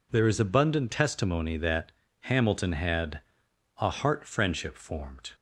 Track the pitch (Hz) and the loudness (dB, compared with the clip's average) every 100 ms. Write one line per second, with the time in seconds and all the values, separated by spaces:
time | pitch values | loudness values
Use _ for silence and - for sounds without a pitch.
0 | _ 117 110 101 101 123 156 151 120 - | _ 2 2 2 2 4 4 0 -2 0
1 | 151 - 98 85 80 80 82 82 - _ | 0 2 -2 0 -2 -2 0 0 -4 _
2 | _ _ - 131 113 98 92 78 87 82 | _ _ -2 2 2 2 -2 -2 0 -2
3 | 80 - _ _ _ _ _ - 101 - | -2 -8 _ _ _ _ _ -4 -4 0
4 | 139 147 - - 98 82 - - - 82 | -2 -2 -6 -2 0 0 -8 -12 -10 -10
5 | 69 64 - - | -10 -14 -18 -18